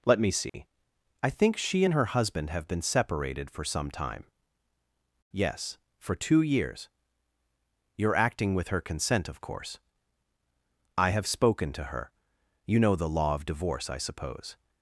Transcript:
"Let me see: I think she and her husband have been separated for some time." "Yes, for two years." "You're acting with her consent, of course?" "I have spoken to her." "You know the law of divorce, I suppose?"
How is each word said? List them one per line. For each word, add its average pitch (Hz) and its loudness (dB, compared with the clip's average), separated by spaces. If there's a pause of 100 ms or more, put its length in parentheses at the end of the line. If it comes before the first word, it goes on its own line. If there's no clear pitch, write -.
"Let 120 6
me 107 4
see: - -6 (560)
I 131 2
think 214 4
she - 2
and 180 4
her 139 4
husband 90 0
have 82 -6
been 85 -2
separated 69 -2
for 78 -10
some 73 -4
time." 58 -8 (1040)
"Yes, - -4 (200)
for - -4
two 156 4
years." 127 -2 (1080)
"You're 104 0
acting 104 2
with 90 0
her 90 0
consent, 82 -2
of - -12
course?" - -10 (1160)
"I 92 4
have 101 0
spoken 101 2
to 71 -8
her." - -8 (540)
"You 107 2
know 107 6
the 82 -2
law 78 2
of 73 -4
divorce, 76 -4
I 65 -8
suppose?" - -10 (260)